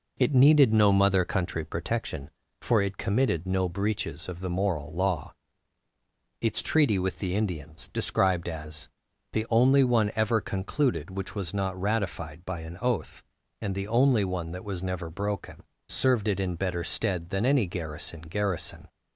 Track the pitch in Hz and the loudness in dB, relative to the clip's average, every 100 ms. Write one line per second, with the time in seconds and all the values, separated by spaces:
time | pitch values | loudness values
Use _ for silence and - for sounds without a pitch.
0 | _ _ 131 135 139 151 127 107 104 98 | _ _ 2 6 6 8 6 6 6 6
1 | 98 92 87 95 87 85 80 87 - 117 | 4 4 2 0 0 -4 -4 -6 -2 -4
2 | - 76 69 _ _ _ - 113 98 - | -2 -8 -8 _ _ _ 0 0 0 -2
3 | - 104 131 85 92 95 92 92 104 107 | -2 0 2 0 0 0 0 0 -2 -2
4 | 95 76 - 85 92 90 101 78 73 85 | -6 -6 -8 -4 -2 0 0 -2 -4 0
5 | 95 - - _ _ _ _ _ _ _ | 0 0 -6 _ _ _ _ _ _ _
6 | _ _ _ _ 113 - - 160 135 95 | _ _ _ _ 0 0 2 2 2 2
7 | 90 - 92 95 107 82 73 80 - 113 | 0 -2 -2 0 0 -4 -8 -12 -6 -2
8 | - - 95 90 90 80 78 - - _ | -2 2 2 2 -4 -6 -6 -10 -12 _
9 | _ _ _ 113 110 117 127 139 127 120 | _ _ _ -4 2 2 4 4 4 2
10 | 104 - 110 113 - 95 92 - 139 82 | 2 0 0 0 0 -4 -4 0 0 0
11 | 78 95 95 104 92 101 95 92 98 110 | -6 -6 -4 -4 -4 -2 -2 -2 0 0
12 | 98 - 78 78 90 85 80 85 123 101 | -2 -4 -8 -8 -6 -6 -6 -4 -2 -2
13 | 76 - _ _ _ _ 104 95 101 117 | -4 -16 _ _ _ _ -4 -2 0 2
14 | 139 120 95 90 82 90 101 92 92 92 | 4 2 0 -2 -4 -6 -6 -4 -2 -4
15 | 82 85 104 104 - - - _ - - | -6 -4 -2 -2 -6 -16 -18 _ -2 4
16 | 131 120 104 95 95 87 95 87 80 - | 4 4 0 0 -2 -2 -2 -2 -2 0
17 | 107 90 85 98 117 139 92 92 80 78 | 0 -2 -4 -2 2 0 0 -4 -6 -4
18 | - 78 80 104 101 87 - - - _ | -4 -4 -6 -2 -2 0 -2 -4 -16 _
19 | _ | _